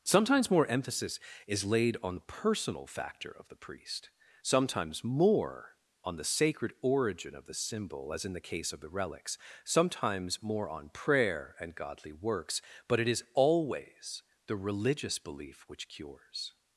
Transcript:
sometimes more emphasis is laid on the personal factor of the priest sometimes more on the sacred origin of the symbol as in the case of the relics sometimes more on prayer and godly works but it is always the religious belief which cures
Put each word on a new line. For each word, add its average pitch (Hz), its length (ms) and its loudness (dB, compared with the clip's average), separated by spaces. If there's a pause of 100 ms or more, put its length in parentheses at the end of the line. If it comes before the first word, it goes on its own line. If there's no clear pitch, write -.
sometimes 220 460 6
more 165 160 8
emphasis 120 540 -2 (260)
is 104 180 0
laid 113 380 4
on 92 140 -2
the 90 80 -6
personal 104 680 -2
factor - 420 -8
of - 200 -16
the - 80 -18
priest - 540 -14 (320)
sometimes 113 600 2
more 120 760 2 (260)
on 87 140 -4
the 78 60 -8
sacred 147 580 0
origin 113 520 0
of 69 120 -18
the 69 80 -14
symbol 78 600 -6
as 82 100 -6
in 95 100 -6
the 87 60 -6
case 82 320 -6
of 76 80 -12
the 78 100 -14
relics 85 480 -6 (260)
sometimes 104 800 0
more 107 280 -2
on 76 200 -10
prayer 104 720 2
and 82 160 -10
godly 73 360 -10
works 92 500 -4 (260)
but 120 120 4
it 117 80 2
is 117 160 0 (100)
always 135 880 2 (240)
the 110 100 -2
religious 104 640 0
belief 71 500 -12
which - 200 -14
cures - 680 -12 (180)